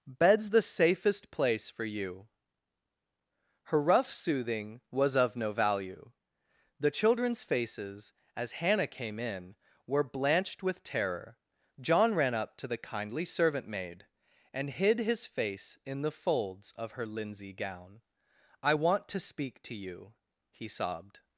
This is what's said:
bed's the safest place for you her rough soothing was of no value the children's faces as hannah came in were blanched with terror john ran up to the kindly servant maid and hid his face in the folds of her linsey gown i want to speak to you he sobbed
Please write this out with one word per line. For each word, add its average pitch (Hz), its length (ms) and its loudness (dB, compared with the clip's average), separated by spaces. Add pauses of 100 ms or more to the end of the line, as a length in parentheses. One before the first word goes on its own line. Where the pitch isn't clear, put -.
bed's 202 420 6
the 214 140 6
safest 185 640 2
place 120 400 0
for - 160 -6
you 101 420 -4 (1400)
her 156 140 2
rough 165 320 4
soothing 117 760 -2
was 135 260 2
of 127 200 4
no 110 160 -2
value 101 640 -2 (680)
the 147 120 4
children's 240 520 2
faces 107 680 -4 (240)
as 117 180 -4
hannah 180 340 0
came 110 320 -8
in 98 360 -6 (300)
were 143 180 2
blanched 143 600 0
with 185 200 -2
terror 98 540 -4 (420)
john 180 360 4
ran 135 180 4
up 110 240 -4
to 135 100 -8
the 117 100 -2
kindly 113 480 -6
servant 143 420 0
maid 95 400 -8 (440)
and 139 200 -4
hid 202 260 2
his 220 300 -2
face 104 580 -4
in 139 160 -6
the 151 100 -2
folds 104 640 -2
of 113 180 -8
her 120 120 -6
linsey 104 480 -8
gown 95 480 -8 (600)
i 143 100 4
want 160 380 2
to 196 100 -4
speak - 440 -6
to 120 120 -10
you 98 380 -10 (360)
he 110 200 -12
sobbed 90 500 -6 (180)